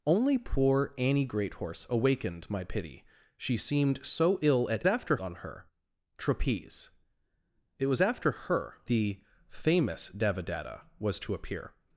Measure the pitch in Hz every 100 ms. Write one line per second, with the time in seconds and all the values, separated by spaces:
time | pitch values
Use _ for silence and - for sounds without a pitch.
0 | - 190 262 269 240 135 135 135 139 -
1 | 127 139 131 107 101 - 85 85 - 120
2 | 123 135 101 85 - 101 92 107 80 65
3 | - _ _ _ - 117 - 143 143 139
4 | - - 165 202 151 131 123 110 180 233
5 | - 120 92 87 - - - _ _ _
6 | _ - - - 139 101 50 - - _
7 | _ _ _ _ _ _ _ _ 135 131
8 | 190 247 156 - - 156 64 - - 117
9 | 104 98 _ _ _ - 156 175 117 82
10 | - 101 107 95 85 82 67 53 - _
11 | 104 95 - 92 - 90 - _ _